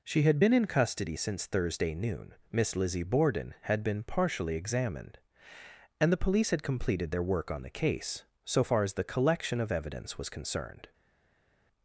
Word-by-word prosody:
She 155 - +2
had 155 -1 +5
been 210 +5 +7
in 245 -4 +6
custody 115 - +1
since 95 0 -3
Thursday 85 -4 -1
noon. 100 +3 -5 0.2
Miss 110 -4 +1
Lizzie 90 -2 -1
Borden 125 - +1
had 105 0 0
been 105 0 -2
partially 170 - -1
examined, 110 - -3 0.8
and 155 +4 +5
the 185 - +1
police 205 +1 +3
had 170 -3 +1
completed 95 - -2
their 90 0 0
work 90 -2 -1
on 75 -3 -5
the 65 - -11
case, - - -2 0.2
so 130 - +3
far 120 -4 +2
as 100 0 -2
the 95 - -2
collection 130 - +1
of 115 -4 -2
evidence 75 -7 -5
was - - -6
concerned. - - -6
105 Hz, 170 wpm, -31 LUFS, 85-145 Hz, 0.8 s, been